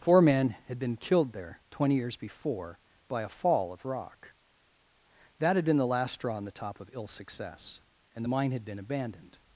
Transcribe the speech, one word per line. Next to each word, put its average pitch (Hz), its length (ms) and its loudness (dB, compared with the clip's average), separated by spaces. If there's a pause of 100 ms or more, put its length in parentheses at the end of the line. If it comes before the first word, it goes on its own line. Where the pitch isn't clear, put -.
Four 180 220 8
men 135 320 6 (120)
had 123 120 -8
been 120 180 -2
killed 160 340 2
there 90 380 -12
twenty 143 240 2
years 123 240 -2
before 95 640 -8 (280)
by 120 140 -4
a 107 80 -6
fall 110 420 0
of 90 140 -16
rock. - 480 -10 (1040)
That 170 180 2
had 180 80 2
been 156 140 4
the 135 80 4
last 123 280 -2
straw 113 240 -6
on 101 80 -8
the 101 60 -10
top 104 280 -10
of 95 140 -16
ill 113 140 -10
success; - 760 -12 (340)
and 113 80 -8
the 117 60 -4
mine 131 240 0
had 127 120 -6
been 104 140 -10
abandoned. 117 600 -8 (160)